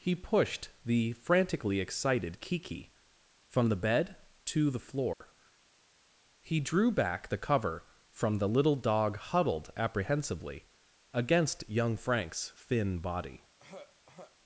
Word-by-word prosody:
He 180 0 +1
pushed 175 - +1
the 120 -1 +2
frantically 160 - +2
excited 95 -2 -1
Kiki 175 -3 -6 0.5
from 120 -3 +2
the 110 - +3
bed 115 - +1 0.3
to 150 -2 +2
the 125 - -4
floor. 135 +2 -5 1.1
He 160 - -1
drew 175 - +3
back 215 - 0
the - - -1
cover - - 0 0.2
from 105 -1 -1
the 100 -1 +1
little 140 +6 +4
dog 110 -3 +1
huddled 110 - 0
apprehensively 115 - -2 0.4
against 135 +1 +2
young 115 0 +1
Frank's 110 -9 -2
thin 100 -7 -1
body. 90 0 -7
120 Hz, 115 wpm, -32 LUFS, 105-150 Hz, 1.1 s, little